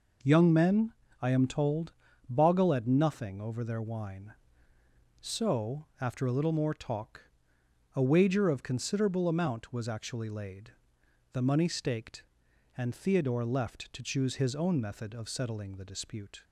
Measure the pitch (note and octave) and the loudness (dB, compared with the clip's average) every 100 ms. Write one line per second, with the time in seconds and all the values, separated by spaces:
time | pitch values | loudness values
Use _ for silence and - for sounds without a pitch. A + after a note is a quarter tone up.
0 | _ _ C3 D#3 E3+ D#3+ F3 G#3 A3+ _ | _ _ 4 6 8 6 6 4 0 _
1 | _ _ B2+ C3 C3 - D3 D3+ E3 _ | _ _ 0 2 2 2 0 0 -6 _
2 | _ _ - B2 D#3 F#3 F#3 C3 A2+ C3 | _ _ -6 4 4 6 2 2 2 4
3 | D#3 - G#2 G2 A2 A#2 A2+ A2+ A2 A2+ | 2 0 -10 -8 -8 -6 -6 -6 -6 -8
4 | G#2 F#2+ G2+ - _ _ _ _ _ _ | -8 -12 -16 -20 _ _ _ _ _ _
5 | _ _ - - A3 B2+ G#2+ C#3+ - _ | _ _ -10 -2 0 0 -2 -8 -12 _
6 | B2+ - B2+ B2+ D#3+ D#3+ D3+ D3+ - G#2+ | -6 -2 -2 0 0 0 0 -4 -6 -6
7 | A#2 - _ _ _ _ _ _ _ C#3 | -8 -20 _ _ _ _ _ _ _ 0
8 | C3 D#3+ G3 G3 G3 C3+ - B2+ - G#3 | 4 6 6 4 2 0 -2 -4 -2 0
9 | G#3+ F3+ F3 E3 E3+ A#2 - A#2+ A#2 A2 | 0 0 0 0 0 -4 -8 -6 -6 -8
10 | - A#2 A2+ G#2+ G2+ F#2+ A2+ _ _ _ | -8 -6 -6 -6 -8 -12 -20 _ _ _
11 | _ _ _ C3 B2+ C#3+ E3+ - D3 A#2 | _ _ _ -2 2 2 2 -2 -4 -4
12 | - - _ _ _ _ _ - B2 - | -6 -20 _ _ _ _ _ -6 -6 -4
13 | F#3+ F#3+ C3 A#2+ A#2 C3+ A2 - - - | 0 0 2 -2 0 -2 -4 -8 -16 -12
14 | B2 C#3 C3 - C3 C#3+ F3 D#3+ G#2 - | -6 -2 -2 0 -2 0 0 0 -2 -8
15 | A2 A#2+ A2 - B2 A2 G2 F#2+ F#2+ G2 | -10 -10 -10 -6 -6 -6 -8 -12 -12 -12
16 | - A2+ G2+ - _ | -10 -12 -12 -18 _